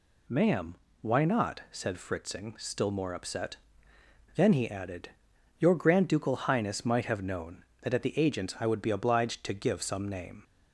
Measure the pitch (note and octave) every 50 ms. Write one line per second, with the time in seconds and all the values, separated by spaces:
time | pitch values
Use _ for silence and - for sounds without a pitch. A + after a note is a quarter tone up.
0 | _ _ _ _ _ - A#2+ C#3 G#3+ A3 D3+ G2 E2 E2 F2+ - _ _ _ _
1 | - A2 A2+ C#3 D#3 E3 A3 A#3+ D#3 E2 - - - - - - - G2+ F2+ E2+
2 | - - F#2+ E2+ - - - F2+ G2+ A2+ A2 - - - - - A2 G#2 G2+ G2
3 | F#2+ F2+ F2+ - - - - F#2 F#2+ - - - _ _ _ - _ - - -
4 | - - _ _ - _ - - F3 A3 F#3 C3 A#2 - G#2 G2 F#2 F#2 - -
5 | - - - _ _ _ _ _ _ _ _ _ D#3 E3+ F#3 D3 - D#3+ E3+ G3
6 | F#3 - D#3 D3+ - C#3 B2+ - - - C3+ B2 G#2+ G2+ G#2 - - A#2+ A#2 B2
7 | - - A#2 G2+ F#2+ F#2+ F#2+ F2 D#2+ E2+ F2+ - _ _ _ _ - B2 B2 A#2+
8 | - B2+ - C#3 D#3+ D3+ A#2 G#2+ F#2 F#2 - - A#2 A2+ A2+ G#2 - A2+ G#2 G2
9 | A2 A#2+ A#2 A#2 A#2+ A#2 - - - - G2+ G2+ - B2+ G2 F2 - - G2+ F#2+
10 | G2+ G2+ G2 F#2 E2+ F#2 G2 G#2 - _ _ _ _ _